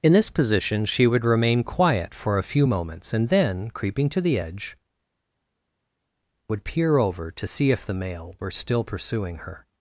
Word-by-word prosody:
In 160 +1 +7
this 210 +3 +6
position 105 - +1
she 125 +4 +4
would 120 0 +3
remain 115 +1 +3
quiet 145 - +1
for 100 -2 -1
a - - -2
few 145 +8 +2
moments 85 -11 -2
and 115 +1 0
then, 115 - +1
creeping 110 +6 -2
to 185 - -1
the 165 -10 +1
edge, 90 +2 -8 1.7
would 110 -2 -5
peer 160 -2 +1
over 90 -9 -1
to - - -8
see 140 -1 +2
if 125 - 0
the 95 -3 -5
male 85 -1 -9
were 95 0 -6
still 120 +6 +1
pursuing 100 -6 -4
her. - - -15
110 Hz, 175 wpm, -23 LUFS, 95-135 Hz, 1.7 s, In